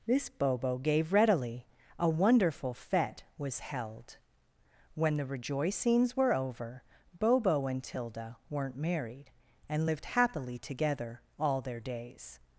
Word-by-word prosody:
This 265 +4 +2
Bobo 130 -2 0
gave 155 +5 +1
readily. 140 - +4 0.3
A 170 - +3
wonderful 170 - +4
fete 175 +7 -1
was 140 -3 -4
held. 115 -5 -8 0.8
When 155 -1 +2
the 145 - -2
rejoicings 175 - +1
were 265 -1 +5
over, 125 -1 -5 0.3
Bobo 210 - +3
and 130 0 -3
Tilda 115 -2 -8
weren't 140 -3 -4
married, 140 -4 -4 0.4
and 155 +1 0
lived 160 -2 -1
happily 155 - +1
together 125 -4 -3 0.2
all 145 -3 +1
their 125 -3 -7
days. 115 - -9
140 Hz, 125 wpm, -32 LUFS, 125-165 Hz, 0.8 s, were